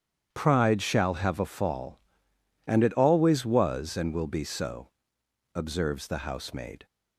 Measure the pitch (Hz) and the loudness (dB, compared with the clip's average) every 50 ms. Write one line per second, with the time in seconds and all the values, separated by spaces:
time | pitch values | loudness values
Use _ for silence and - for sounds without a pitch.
0 | _ _ _ _ _ _ _ - - 156 143 127 117 110 110 101 - - - 117 | _ _ _ _ _ _ _ -2 2 4 4 6 4 4 2 2 0 0 2 2
1 | 92 92 90 80 98 98 85 87 92 - - - 104 87 71 65 64 - - _ | 2 2 0 0 -2 -2 0 -2 -4 -6 -2 -4 -2 -2 -2 -4 -8 -12 -14 _
2 | _ _ _ _ _ _ _ _ _ _ _ _ _ - 110 113 117 113 - 127 | _ _ _ _ _ _ _ _ _ _ _ _ _ 0 2 4 4 4 4 4
3 | 131 147 170 165 160 165 156 135 123 113 113 123 101 76 64 65 76 80 - 92 | 4 4 6 4 4 4 2 2 0 2 2 4 4 2 0 -4 -6 -6 -6 -4
4 | 82 82 78 85 80 73 73 80 73 - - - 95 64 60 60 62 _ _ _ | -4 -2 -2 -2 -4 -2 -4 -6 -6 -6 -6 -6 -6 -6 -6 -10 -16 _ _ _
5 | _ _ _ _ _ _ _ _ _ _ _ 87 80 78 76 90 85 73 73 69 | _ _ _ _ _ _ _ _ _ _ _ -6 -6 -4 -2 -2 -2 -2 -2 -6
6 | - - 87 71 69 76 67 65 - - - 65 60 58 - - - _ _ _ | -6 -8 -8 -8 -6 -8 -8 -8 -10 -10 -10 -10 -10 -12 -14 -18 -20 _ _ _
7 | _ _ _ | _ _ _